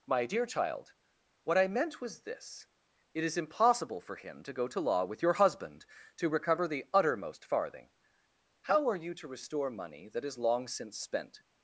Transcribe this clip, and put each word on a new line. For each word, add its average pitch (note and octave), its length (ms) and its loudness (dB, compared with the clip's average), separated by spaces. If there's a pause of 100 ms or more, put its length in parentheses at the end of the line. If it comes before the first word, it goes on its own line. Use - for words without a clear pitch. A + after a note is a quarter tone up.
'My B2+ 180 2
dear G#3+ 220 -2
child, D#2 460 -2 (500)
what E3+ 160 4
I F#3+ 80 6
meant C4+ 340 -2
was A3 200 -10
this: - 460 -12 (460)
it D#3+ 100 -2
is D#3+ 140 -2
impossible D#3 640 2
for G2+ 140 -10
him D2+ 280 -12
to C#3 80 -10
go B2+ 160 -2
to D#3+ 120 -4
law G2+ 260 4
with G2 160 -6
your E3+ 120 6
husband E2+ 520 2 (320)
to E3+ 100 -2
recover D#3+ 400 2
the D3 240 -4
uttermost A#2+ 540 2
farthing. D2+ 440 -2 (760)
How D4 260 2
are G#3 60 0
you E3+ 180 -8
to E3 140 -12
restore C#3 420 -4
money F2+ 400 -10
that B2 160 -4
is C3+ 140 -8
long A#2+ 280 2
since A2+ 300 -8
spent? - 440 -6 (240)